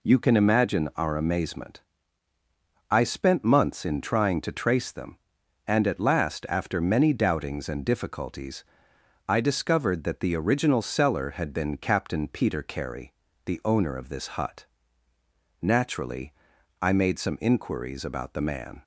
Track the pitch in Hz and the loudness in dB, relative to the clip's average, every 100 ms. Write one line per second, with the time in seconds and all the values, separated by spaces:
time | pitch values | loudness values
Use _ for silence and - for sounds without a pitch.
0 | - 123 - 113 104 113 117 95 76 - | 4 4 6 6 6 6 4 0 -2 -2
1 | 80 76 80 87 80 - 55 - _ _ | -2 0 0 0 -2 -6 -14 -18 _ _
2 | _ _ _ _ _ _ _ _ _ 110 | _ _ _ _ _ _ _ _ _ 2
3 | 120 - 190 180 110 143 80 - 87 73 | 2 2 2 4 4 4 4 -2 -4 -4
4 | - 113 104 85 - - 117 127 - - | 0 0 2 0 -4 -4 0 0 -2 -12
5 | 55 - _ _ _ _ - 110 98 87 | -14 -16 _ _ _ _ 0 2 2 0
6 | 113 156 80 - - 90 - 90 87 113 | 0 2 0 -4 -4 -4 -2 -2 2 4
7 | 156 123 98 82 71 71 71 71 69 120 | 4 4 2 0 -2 -6 -6 -4 -2 -2
8 | 85 - 65 - 67 - _ _ _ _ | -4 -6 -8 -8 -10 -12 _ _ _ _
9 | _ _ - 107 127 135 - 165 123 87 | _ _ -2 0 2 -2 0 0 2 0
10 | 82 78 92 82 82 143 156 127 - - | -4 -2 -2 0 0 2 4 2 0 0
11 | 143 87 67 - 80 71 76 71 - 101 | 2 0 -4 -4 -4 -2 -4 -4 0 0
12 | - 82 76 - 107 76 - - 65 60 | 0 -4 -4 -2 -2 -2 -6 -8 -6 -8
13 | 62 _ _ _ - 87 - 110 82 65 | -14 _ _ _ -6 -4 0 2 2 -2
14 | 64 69 - - 71 - - _ _ _ | -8 -10 -8 -6 -6 -8 -20 _ _ _
15 | _ _ _ _ _ _ 85 120 123 - | _ _ _ _ _ _ 0 0 0 -6
16 | 64 62 71 _ _ _ _ _ 92 98 | -6 -8 -10 _ _ _ _ _ 2 4
17 | 95 85 98 73 104 123 - 65 62 67 | 2 0 -4 -2 0 0 0 -8 -6 -8
18 | 69 65 64 76 76 69 55 50 | -8 -6 -6 -4 -4 -4 -10 -16